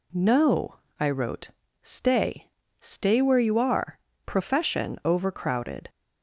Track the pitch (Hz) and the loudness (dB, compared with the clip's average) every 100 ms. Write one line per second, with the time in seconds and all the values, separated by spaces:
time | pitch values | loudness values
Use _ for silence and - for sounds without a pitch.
0 | _ 175 190 262 311 160 - - _ _ | _ 0 4 4 4 2 -2 -12 _ _
1 | 147 135 120 - - _ _ _ - - | -2 0 -2 -4 -12 _ _ _ -14 -2
2 | 254 254 - - - _ _ _ - - | 2 2 0 -6 -20 _ _ _ -6 -2
3 | 196 233 269 254 226 214 262 214 - - | 2 2 4 2 2 0 0 -2 -4 -12
4 | _ _ - 196 - 285 320 - - - | _ _ -4 -4 0 -2 0 -4 -4 -4
5 | 165 175 190 - 156 123 120 65 - _ | -2 0 -2 -4 -4 -4 -4 -10 -12 _
6 | _ _ | _ _